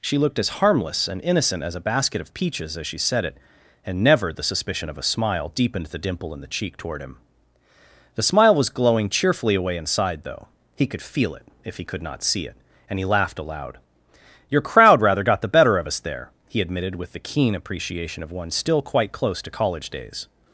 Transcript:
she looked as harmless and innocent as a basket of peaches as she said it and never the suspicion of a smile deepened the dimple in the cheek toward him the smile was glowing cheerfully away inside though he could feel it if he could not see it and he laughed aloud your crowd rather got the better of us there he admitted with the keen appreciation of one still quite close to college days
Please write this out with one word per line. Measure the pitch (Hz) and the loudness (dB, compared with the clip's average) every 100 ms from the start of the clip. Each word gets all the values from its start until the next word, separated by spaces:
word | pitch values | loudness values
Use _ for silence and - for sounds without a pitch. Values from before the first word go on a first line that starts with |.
she | - 143 | -2 0
looked | 147 131 | 0 0
as | 101 - | -4 2
harmless | 202 165 80 - - | 4 4 0 -4 -4
and | 92 | -4
innocent | 160 180 - 87 | 0 2 2 -2
as | 80 | -6
a | 85 | -4
basket | 107 123 127 104 | -2 0 -2 -4
of | 78 | -8
peaches | - 180 - 78 | -6 -6 -4 -8
as | 82 76 | -8 -8
she | 78 | -4
said | - 123 | -2 -2
it | 85 - _ _ _ _ | -2 -8 _ _ _ _
and | - 92 | -6 2
never | 120 151 90 | 4 4 2
the | 78 | -4
suspicion | - 95 - - 78 | -6 -4 -6 -6 -8
of | 71 | -6
a | |
smile | - - 110 90 78 | -4 -2 -2 -2 -4
deepened | - 120 95 78 | -2 -2 -2 -6
the | 85 | -6
dimple | 92 85 82 | -4 -4 -8
in | 73 | -10
the | 69 | -10
cheek | - 95 | -8 -8
toward | - 85 73 | -8 -10 -10
him | 69 - _ _ _ _ _ _ _ _ _ | -12 -18 _ _ _ _ _ _ _ _ _
the | - | -4
smile | - 196 220 | 2 6 6
was | 160 123 | 6 2
glowing | - 120 113 101 | 2 2 4 0
cheerfully | - 185 175 117 | 0 0 2 2
away | 98 90 87 | 2 0 -4
inside | 78 - 95 80 | -4 -2 -2 -4
though | 69 57 - _ _ | -10 -14 -16 _ _
he | - 139 | -4 -2
could | - | -2
feel | - 151 101 | -6 -2 -2
it | - - _ | -4 -18 _
if | - - | -14 -12
he | |
could | 90 92 | -10 -8
not | 82 65 | -8 -6
see | - 104 64 | -4 -4 -6
it | - _ _ _ | -14 _ _ _
and | 95 | -4
he | |
laughed | 95 101 90 - | 2 2 2 -4
aloud | 78 76 67 - _ _ _ _ - - _ | -8 -8 -10 -14 _ _ _ _ -20 -20 _
your | 143 | 0
crowd | - - 226 151 | 4 8 10 10
rather | 104 95 | 6 4
got | 101 101 | 2 2
the | 101 | 4
better | 160 135 95 | 6 6 4
of | 80 | 0
us | - | -6
there | 80 64 62 _ _ | -8 -8 -12 _ _
he | 110 | -4
admitted | 87 90 92 87 | -2 -2 -4 -6
with | 85 | -8
the | - | -10
keen | - 147 127 | -4 2 2
appreciation | 92 - 90 - 85 82 - | 0 -6 -8 -6 -6 -6 -8
of | 80 | -10
one | 90 85 | -8 -6
still | - - 156 | -4 0 0
quite | - 131 107 | 2 0 0
close | - 113 87 | -2 -2 -2
to | - | -8
college | - 104 82 - | -2 -2 -2 -8
days | 71 55 - - _ _ | -12 -12 -14 -16 _ _